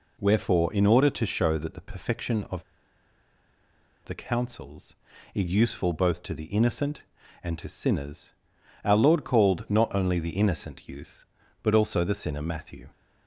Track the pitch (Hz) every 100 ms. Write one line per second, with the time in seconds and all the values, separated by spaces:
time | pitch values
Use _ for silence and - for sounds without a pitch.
0 | _ _ 98 110 - 87 82 101 101 120
1 | 143 - 107 - 85 80 80 - - -
2 | - 113 - 113 - 87 - _ _ _
3 | _ _ _ _ _ _ _ _ _ _
4 | - 92 - 120 123 - 71 76 - -
5 | _ - - 104 87 98 117 - 90 82
6 | 90 87 - 73 80 104 117 - 143 151
7 | _ _ - - 85 80 - - 135 85
8 | 71 73 - _ _ _ _ - 104 104
9 | 131 160 - 120 101 90 - 107 113 98
10 | 92 90 82 95 104 85 - 71 - 69
11 | - - _ _ _ _ 107 110 107 92
12 | 87 101 85 73 78 80 - 67 64 _
13 | _ _